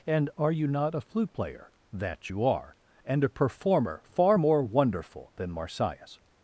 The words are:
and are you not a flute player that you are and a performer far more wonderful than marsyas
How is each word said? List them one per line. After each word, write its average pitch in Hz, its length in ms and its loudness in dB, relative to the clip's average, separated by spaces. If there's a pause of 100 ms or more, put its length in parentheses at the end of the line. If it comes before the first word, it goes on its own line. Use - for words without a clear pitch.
and 156 320 2
are 156 140 0
you 156 160 0
not 143 280 0
a 151 60 -2
flute - 320 -4
player 73 380 -8 (220)
that 92 380 -8
you 101 160 -4
are 87 300 -2 (300)
and 139 200 0
a 127 40 0
performer 131 760 0
far 190 320 4
more 151 260 4
wonderful 101 760 -2
than 90 140 -6
marsyas 82 680 -6 (240)